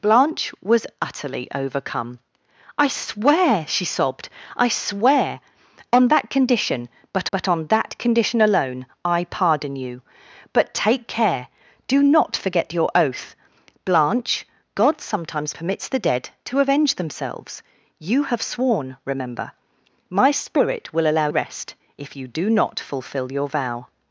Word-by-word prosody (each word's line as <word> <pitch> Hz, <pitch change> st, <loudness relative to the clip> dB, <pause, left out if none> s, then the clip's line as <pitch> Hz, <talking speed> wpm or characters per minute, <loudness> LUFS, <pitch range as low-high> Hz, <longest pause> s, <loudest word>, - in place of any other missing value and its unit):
Blanche 250 Hz, +9 st, +4 dB
was 230 Hz, +3 st, +3 dB
utterly 130 Hz, -3 st, -6 dB
overcome. 135 Hz, -3 st, -4 dB, 0.6 s
"I 290 Hz, -, +4 dB
swear!" 265 Hz, -, +2 dB
she 180 Hz, -, 0 dB
sobbed, 135 Hz, -4 st, -2 dB, 0.3 s
"I 245 Hz, -, +4 dB
swear!" 240 Hz, +5 st, +2 dB, 0.5 s
"On 250 Hz, 0 st, +7 dB
that 305 Hz, -, +3 dB
condition, 245 Hz, -, +1 dB, 0.2 s
but 190 Hz, -2 st, -1 dB
but 195 Hz, 0 st, -2 dB
on 165 Hz, -3 st, 0 dB
that 220 Hz, +4 st, +1 dB
condition 235 Hz, -1 st, +2 dB
alone, 130 Hz, -12 st, +2 dB, 0.2 s
I 175 Hz, 0 st, +1 dB
pardon 150 Hz, -7 st, 0 dB
you. 125 Hz, -1 st, -8 dB, 0.5 s
But -, -, +2 dB
take 235 Hz, +2 st, +1 dB
care! 215 Hz, -, 0 dB, 0.4 s
Do 275 Hz, +2 st, +4 dB
not 290 Hz, +3 st, +5 dB
forget 175 Hz, -4 st, -1 dB
your 170 Hz, -2 st, +1 dB
oath! 145 Hz, -8 st, 0 dB, 0.5 s
Blanche, 185 Hz, +7 st, +2 dB, 0.3 s
God -, -, +3 dB
sometimes 150 Hz, -3 st, -4 dB
permits 185 Hz, +4 st, -5 dB
the 265 Hz, -, 0 dB
dead 125 Hz, -, -1 dB, 0.2 s
to 270 Hz, +3 st, 0 dB
avenge 280 Hz, +1 st, +4 dB
themselves! 165 Hz, -5 st, -7 dB, 0.4 s
You 235 Hz, -, 0 dB
have 240 Hz, -5 st, -2 dB
sworn, 205 Hz, -, -1 dB
remember. 130 Hz, -3 st, -5 dB, 0.6 s
"My 230 Hz, +10 st, +4 dB
spirit 425 Hz, -, -1 dB
will 165 Hz, -1 st, +2 dB
allow 155 Hz, -1 st, +2 dB
rest 150 Hz, -, -4 dB, 0.2 s
if 145 Hz, 0 st, -12 dB
you 130 Hz, -2 st, -9 dB
do 165 Hz, -, -2 dB
not 225 Hz, -1 st, +2 dB
fulfil 130 Hz, -1 st, -6 dB
your 140 Hz, 0 st, -2 dB
vow." 125 Hz, -5 st, -4 dB
180 Hz, 135 wpm, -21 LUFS, -, 0.6 s, On